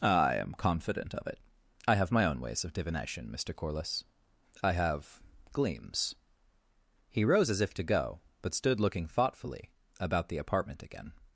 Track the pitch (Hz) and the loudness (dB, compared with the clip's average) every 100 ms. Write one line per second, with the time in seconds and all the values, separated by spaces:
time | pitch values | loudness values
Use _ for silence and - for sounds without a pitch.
0 | 104 90 71 53 50 - 92 85 - - | 6 6 4 2 -2 0 2 2 0 -4
1 | - - - - - _ _ _ - 104 | -4 -6 -6 -10 -18 _ _ _ 2 4
2 | 90 113 90 67 60 58 - 92 82 78 | 4 4 4 0 -4 -6 -4 -4 -4 -4
3 | - - 55 53 - - 80 76 78 - | -6 -8 -10 -8 -8 -6 -4 -4 -4 -8
4 | - _ _ _ _ - 98 87 85 76 | -8 _ _ _ _ -2 0 2 2 0
5 | - - - - - - 131 57 - - | -6 -20 -20 -20 -6 0 0 -2 -6 -4
6 | - - _ _ _ _ _ _ _ _ | -4 -8 _ _ _ _ _ _ _ _
7 | _ - 107 196 170 98 104 - 82 95 | _ 0 4 4 4 2 0 -2 0 0
8 | 60 - _ _ 92 - 131 117 101 95 | 0 -8 _ _ -6 0 0 2 2 0
9 | 82 - 131 - 76 64 - _ _ - | -2 0 0 -2 -10 -10 -12 _ _ -8
10 | 90 87 85 78 71 95 - 69 - - | 0 0 0 -6 0 -2 -2 -10 -14 -14
11 | - - - | -14 -16 -20